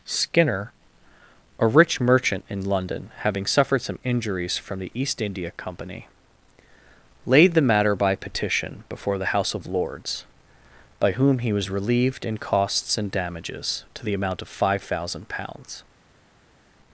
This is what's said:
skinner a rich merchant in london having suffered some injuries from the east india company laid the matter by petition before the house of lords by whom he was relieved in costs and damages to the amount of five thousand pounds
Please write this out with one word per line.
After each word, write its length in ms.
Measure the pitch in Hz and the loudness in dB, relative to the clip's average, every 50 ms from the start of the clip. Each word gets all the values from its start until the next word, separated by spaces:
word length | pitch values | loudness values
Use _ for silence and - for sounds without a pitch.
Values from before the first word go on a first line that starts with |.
| _ | _
skinner 640 | - - - - - - 175 165 139 104 95 104 - _ _ _ _ _ _ _ - - _ - - - _ _ _ _ - | -6 -4 -4 -4 0 2 2 4 4 2 -2 -4 -8 _ _ _ _ _ _ _ -20 -20 _ -20 -20 -20 _ _ _ _ 2
a 80 | 117 | 2
rich 340 | 113 113 151 170 - - - | 6 8 6 6 6 2 0
merchant 420 | 123 120 127 127 - - 98 92 - - | 4 6 6 4 4 0 -4 -4 -6 -6
in 160 | 107 98 95 | -6 -4 -2
london 460 | 98 98 95 92 90 - 95 95 - - - - | 0 0 0 0 -2 -6 -8 -8 -12 -14 -2 -2
having 220 | 107 95 98 98 | -2 0 0 -4
suffered 360 | - - 143 139 - 139 127 | 2 2 2 4 4 2 0
some 160 | - - 95 - - | 0 -4 -8 -4 -2
injuries 560 | 127 123 120 113 110 95 92 87 87 - - - | -2 -2 0 0 -2 -2 -2 -2 -4 -4 -6 -6
from 160 | - 98 95 | -8 -6 -6
the 120 | 95 95 - | -6 -6 -4
east 280 | 120 139 143 - - | -4 -4 -4 -2 -2
india 300 | 113 104 95 98 87 - - | -4 -4 -2 -4 -6 -6 -8
company 520 | - - 92 90 - 90 92 90 92 - - _ _ _ _ _ _ _ _ _ - _ _ - _ _ - - _ _ _ _ _ - | -8 -10 -10 -8 -8 -10 -10 -10 -12 -14 -16 _ _ _ _ _ _ _ _ _ -20 _ _ -20 _ _ -20 -20 _ _ _ _ _ 0
laid 280 | 117 127 147 175 185 165 | 4 6 8 8 8 6
the 80 | 160 | 4
matter 340 | 143 123 110 104 104 104 104 | 4 4 4 4 4 2 2
by 200 | 98 101 95 98 | 2 2 0 0
petition 680 | - - - - - - 95 - - - 92 - 104 - _ | -2 -6 -10 -6 -4 -4 -2 -2 -4 -4 -6 -12 -14 -12 _
before 280 | 104 - - 101 101 | -12 -6 -4 -2 -2
the 100 | 95 95 | -2 -2
house 260 | 92 - 101 92 - - | -2 0 0 -2 -2 -4
of 120 | 98 - | -6 -6
lords 600 | - 92 92 85 69 67 78 - - - - - - _ _ _ _ _ _ - - - - - - - _ | -2 -2 -2 -2 -2 -6 -10 -8 -10 -10 -10 -12 -18 _ _ _ _ _ _ -20 -20 -20 -20 -20 -20 -2 _
by 120 | - 101 | 2 2
whom 280 | 92 110 135 139 135 123 | 4 4 4 4 4 4
he 140 | 123 117 104 | 2 0 0
was 160 | 101 92 98 | 0 0 0
relieved 560 | 95 98 98 107 123 120 123 131 131 - - | -4 -2 0 2 2 4 4 2 0 -2 -6
in 120 | 113 110 | -6 -4
costs 600 | 104 - - - 98 98 98 - - - - - | -6 -2 0 2 2 2 2 -2 -4 -4 -4 -4
and 140 | - 104 98 | -2 -4 -2
damages 720 | - 95 90 87 87 85 82 - - - - - - - - - _ | -2 -2 -4 -4 -6 -8 -10 -10 -10 -8 -6 -6 -8 -8 -10 -16 _
to 100 | - 117 | -8 -4
the 100 | 107 101 | -4 -2
amount 280 | 95 98 95 92 - | 0 -2 -2 -2 -4
of 60 | 107 | -8
five 340 | - - - 107 98 101 98 | -14 -2 0 2 2 2 0
thousand 480 | - - 92 82 85 87 - 80 107 _ | 0 -4 -4 -4 -4 -6 -8 -10 -10 _
pounds 540 | - - 95 - - - 127 - - - - _ _ _ _ _ _ _ _ _ _ _ _ _ _ _ _ _ _ _ _ _ | -10 -10 -10 -10 -14 -16 -16 -16 -18 -18 -18 _ _ _ _ _ _ _ _ _ _ _ _ _ _ _ _ _ _ _ _ _